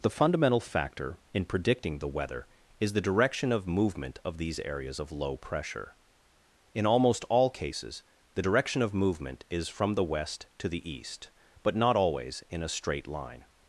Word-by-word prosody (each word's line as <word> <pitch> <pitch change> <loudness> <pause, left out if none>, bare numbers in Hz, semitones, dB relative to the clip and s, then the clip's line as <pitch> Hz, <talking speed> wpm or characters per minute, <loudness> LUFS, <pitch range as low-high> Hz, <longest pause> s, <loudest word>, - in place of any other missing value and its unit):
The - - +4
fundamental 150 -6 +5
factor - - -3
in 100 -3 0
predicting 90 - 0
the 75 - -4
weather 70 -3 -5 0.3
is 105 -1 +1
the 105 - +3
direction 125 +7 +3
of 105 -5 +1
movement 85 -8 0
of 85 -3 -5
these 80 -1 -4
areas 65 -1 -6
of 75 0 -7
low 70 -3 -4
pressure. - - -7 0.8
In 105 -1 +1
almost 120 +1 +6
all 125 +2 +5
cases - - -7 0.3
the - - -1
direction 125 +7 +3
of 110 -3 +1
movement 80 -10 -1
is 85 -2 -2
from 105 +3 0
the 95 - +3
west 75 -2 -3
to - - -2
the 85 0 -6
east, 75 - -10 0.3
but - - +2
not 120 +1 +5
always 95 - 0
in 85 -1 -6
a 80 - -4
straight 70 -3 -2
line. 70 -4 -9
95 Hz, 175 wpm, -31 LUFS, 75-115 Hz, 0.8 s, almost